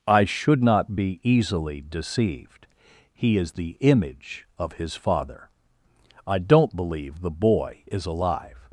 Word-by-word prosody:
"I 105 -1 +7
should 150 +7 +2
not 110 -2 +3
be 95 -4 -3
easily 90 -12 +1
deceived. 85 - -5 0.5
He 115 -4 +1
is 85 -4 -2
the 85 -2 -8
image 135 -8 +1
of - - -6
his 80 -1 -7
father." - - -4 0.8
"I 95 0 0
don't 150 - +5
believe 80 -3 -7
the 90 -1 -4
boy 110 +8 +1
is 100 -3 -6
alive." 85 +1 -4
95 Hz, 140 wpm, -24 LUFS, 85-110 Hz, 0.8 s, I